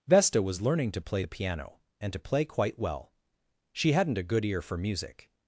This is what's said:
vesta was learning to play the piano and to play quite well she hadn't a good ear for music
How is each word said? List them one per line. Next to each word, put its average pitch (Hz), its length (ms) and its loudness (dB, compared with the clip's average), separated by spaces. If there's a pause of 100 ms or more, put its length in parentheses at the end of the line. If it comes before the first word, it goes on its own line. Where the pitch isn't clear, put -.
vesta 190 340 6
was 95 200 -2
learning 131 320 0
to 90 80 -4
play 98 220 -2
the 92 80 0
piano 90 520 -6 (220)
and 104 120 -4
to 92 60 -6
play 147 260 0
quite 110 340 -2
well 80 320 -4 (600)
she - 200 0
hadn't 156 260 2
a 95 60 -2
good 107 220 0
ear 98 160 -2
for 87 160 -6
music 92 520 -6 (180)